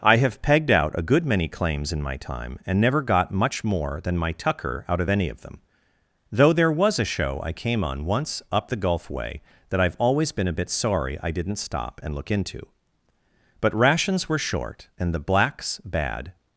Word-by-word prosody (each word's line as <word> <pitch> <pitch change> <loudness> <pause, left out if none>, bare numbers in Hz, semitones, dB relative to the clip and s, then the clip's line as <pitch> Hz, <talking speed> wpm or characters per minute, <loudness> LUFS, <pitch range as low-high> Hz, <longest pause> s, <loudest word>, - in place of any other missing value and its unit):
I 110 +2 +9
have 130 -3 +1
pegged 150 +1 +4
out 75 -4 +4
a 85 - -1
good 150 - +3
many 95 -10 +2
claims 75 -3 -3
in 75 - -3
my 65 -2 -5
time - - -9
and 95 +2 +2
never 135 +6 +4
got 90 -7 +2
much 95 - 0
more 80 -9 -2
than 90 0 -1
my 80 -1 -1
tucker 80 - -3
out 90 0 0
of 90 +2 0
any 100 -4 +2
of - - -10
them - - -16 0.7
though 145 +5 +7
there 165 -1 +4
was 205 +7 +3
a - - +2
show 70 -6 -2
I 80 - -4
came 115 +2 -2
on 70 -2 -4
once 105 - -2
up - - 0
the - - -3
Gulf 85 -3 -2
way - - -7 0.3
that 95 - 0
I've 90 -3 +2
always 140 +6 +3
been 100 -4 -2
a 85 -2 -3
bit 90 - -3
sorry 65 +3 0
I 85 - -3
didn't 90 +5 -4
stop - - -6
and 75 - -6
look 70 +6 -9
into. 100 -3 -3 0.9
But - - +3
rations 165 - +4
were 155 -1 +1
short - - -4
and 85 -2 -2
the 85 - -2
Blacks 70 - +1
bad... - - -4
95 Hz, 210 wpm, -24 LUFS, 80-130 Hz, 0.9 s, I